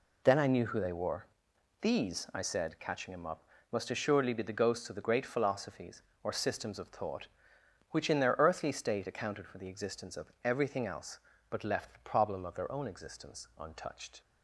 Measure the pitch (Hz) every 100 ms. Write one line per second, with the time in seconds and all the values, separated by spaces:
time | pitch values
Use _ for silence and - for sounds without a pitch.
0 | _ _ - 139 139 127 113 113 92 85
1 | 87 78 - _ _ _ _ _ 208 233
2 | 101 - - - 92 95 82 - - 90
3 | - 90 82 80 _ - _ 117 - 123
4 | - 143 123 113 104 107 117 117 - 101
5 | 110 117 131 - 104 98 - - 87 -
6 | _ _ 104 - 135 - 110 101 87 -
7 | 87 69 - _ - - _ _ _ 160
8 | 151 147 127 - 156 180 156 - - 104
9 | 95 - 110 101 95 92 95 98 101 -
10 | 92 85 76 _ 120 127 139 135 107 80
11 | - - _ _ _ 107 104 98 - -
12 | - 117 107 95 90 90 87 139 139 90
13 | - - 71 - - - 80 82 - -
14 | - - _ _